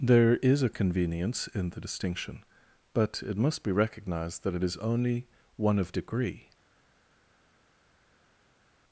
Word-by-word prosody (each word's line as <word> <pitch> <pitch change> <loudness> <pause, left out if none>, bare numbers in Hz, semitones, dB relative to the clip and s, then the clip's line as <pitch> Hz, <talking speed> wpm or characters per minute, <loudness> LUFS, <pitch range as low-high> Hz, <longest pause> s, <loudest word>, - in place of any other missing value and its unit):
There 120 -1 +8
is 135 +1 +4
a 125 - +4
convenience 90 +1 0
in 95 -5 -3
the - - -11
distinction, 90 -1 -5 0.5
but 110 -2 +1
it 105 - -5
must 145 +8 +1
be 105 - 0
recognized 95 -5 -1
that 95 -2 -2
it 90 - -2
is 90 -1 0
only 120 +2 0 0.3
one 105 -1 +3
of 95 -2 -1
degree. 115 -4 -4
105 Hz, 130 wpm, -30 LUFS, 90-120 Hz, 0.5 s, There